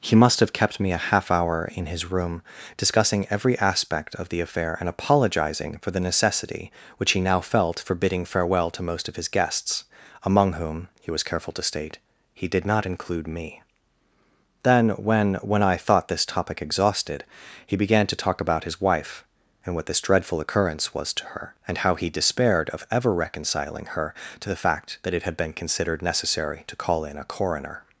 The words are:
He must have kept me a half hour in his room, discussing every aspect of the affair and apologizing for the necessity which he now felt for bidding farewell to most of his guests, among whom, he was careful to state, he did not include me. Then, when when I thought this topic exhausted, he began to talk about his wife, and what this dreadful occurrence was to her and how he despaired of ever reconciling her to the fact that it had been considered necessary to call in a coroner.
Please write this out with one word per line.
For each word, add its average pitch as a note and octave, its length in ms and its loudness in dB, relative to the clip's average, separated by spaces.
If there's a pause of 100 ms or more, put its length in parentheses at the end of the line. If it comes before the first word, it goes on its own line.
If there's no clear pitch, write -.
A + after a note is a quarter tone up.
He - 120 2
must A#2+ 240 8
have G#2+ 120 4
kept - 280 0
me F#2+ 120 0
a E2+ 200 -2
half G2 180 4
hour E2+ 460 0
in F2+ 100 -4
his E2+ 260 -8
room, F2 300 -2 (340)
discussing G#2 540 2
every A2+ 300 0
aspect F2+ 560 0
of F2+ 140 -8
the E2+ 120 -2
affair E2 380 -4
and F2 100 -2
apologizing E2 880 0
for - 140 -6
the F#2 80 -2
necessity - 720 -2 (260)
which - 140 0
he F#2+ 100 2
now F#2 180 4
felt F2+ 440 0
for - 100 -4
bidding F2+ 320 0
farewell F2 460 0
to - 100 -10
most E2+ 260 -4
of F2 80 -12
his E2+ 120 -8
guests, - 560 -2 (400)
among G2 300 4
whom, D#2+ 360 -6 (100)
he - 120 -8
was D#2 120 -2
careful E2+ 300 -4
to - 80 -8
state, - 380 -6 (340)
he - 140 -6
did F2+ 180 0
not G#2 220 0
include F2 400 -6
me. D#2+ 340 -10 (1040)
Then, A#2+ 280 6
when G#2 440 2
when G#2 280 2
I F#2 140 4
thought F#2+ 300 4
this - 180 -2
topic - 380 -4
exhausted, E2 600 0 (420)
he - 100 0
began G2+ 320 4
to - 80 -4
talk - 260 -2
about D#2+ 220 0
his E2 180 -8
wife, F2 420 0 (420)
and F2+ 100 -4
what D#2+ 100 -4
this - 160 -2
dreadful F2+ 380 2
occurrence D#2 560 0
was D2 180 -6
to - 120 -6
her - 280 -12 (140)
and F2 120 -4
how F#2 140 2
he E2+ 160 -2
despaired E2+ 640 2
of - 180 -12
ever A#2+ 240 2
reconciling D2+ 800 -2
her D#2 240 -4 (240)
to - 100 -8
the F#2+ 60 0
fact - 480 0
that F#2 100 -2
it E2+ 100 0
had E2+ 140 -4
been D#2+ 160 -4
considered D#2+ 480 -2
necessary D#2 640 -2
to - 100 -14
call E2 300 0
in D2 120 -12
a C#2+ 60 -10
coroner. D2+ 600 -4 (180)